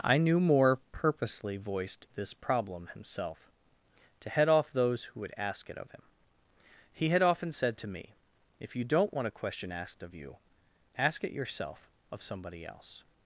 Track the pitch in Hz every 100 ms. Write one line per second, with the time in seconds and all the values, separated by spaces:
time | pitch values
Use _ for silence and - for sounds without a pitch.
0 | - 139 165 170 180 139 131 131 _ -
1 | 156 - 120 - 104 101 101 98 95 -
2 | - - 98 - - 123 98 87 87 107
3 | - - 85 80 - _ _ _ _ _
4 | _ _ - - 151 156 147 131 123 120
5 | - 117 101 - 101 95 - - - -
6 | _ _ _ _ _ _ - - _ -
7 | 156 175 185 170 170 156 123 110 107 90
8 | - _ _ _ _ _ 113 123 120 151
9 | 202 143 117 - 104 - 92 87 87 -
10 | 87 85 69 - _ _ _ _ _ -
11 | 143 - 190 139 127 - 76 - - _
12 | _ 107 - 98 90 85 80 - - -
13 | _ _